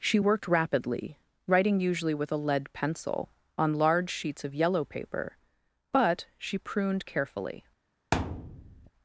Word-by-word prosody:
She 215 - +5
worked 205 0 +3
rapidly, 150 -5 +1 0.3
writing 190 +2 +5
usually 170 -4 +1
with 150 0 -3
a 155 - +1
lead 145 -1 -1
pencil, 150 +3 -3 0.3
on 155 -1 +3
large 165 +4 +4
sheets 145 -2 -4
of 140 - -8
yellow 165 0 +2
paper, - - -7 0.6
but 245 - +4
she 195 - -3
pruned 195 -1 -1
carefully. 140 -4 -4
165 Hz, 125 wpm, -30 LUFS, 150-190 Hz, 0.6 s, She